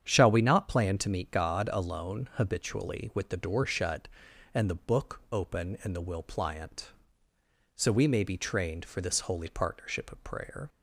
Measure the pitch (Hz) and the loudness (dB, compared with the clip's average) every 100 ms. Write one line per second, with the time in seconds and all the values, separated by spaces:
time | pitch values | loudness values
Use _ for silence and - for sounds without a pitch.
0 | - - 120 113 120 180 - - 98 98 | 4 8 8 8 6 4 4 2 2 2
1 | 104 92 - - 82 87 104 104 87 82 | 0 -2 -2 0 0 0 0 -2 -2 -4
2 | 87 107 131 - 110 87 - 101 87 87 | -6 -6 -6 -2 -2 -2 -4 -6 -6 -6
3 | 110 101 98 90 82 107 131 - 87 80 | -6 -6 -4 -6 -2 -2 -2 -2 -2 -4
4 | - - - - - - 104 85 - 123 | -8 -20 -20 -20 -6 0 0 0 0 0
5 | - - - 107 90 87 90 - 107 87 | 0 -16 -4 -4 -2 -4 -6 -6 -6 -6
6 | 87 82 - - 82 78 80 - - - | -6 -8 -6 -4 -4 -4 -12 -14 -16 -20
7 | _ _ _ _ _ _ _ - - 107 | _ _ _ _ _ _ _ -2 2 4
8 | 151 117 98 90 - 107 85 82 - - | 4 4 0 -4 -2 -2 -2 -6 -8 -6
9 | 90 - - 87 82 - 87 - - - | -2 -2 -2 -4 -4 -2 -2 -4 -8 -8
10 | - - - - - - 147 _ | -8 -14 -10 -10 -10 -10 -12 _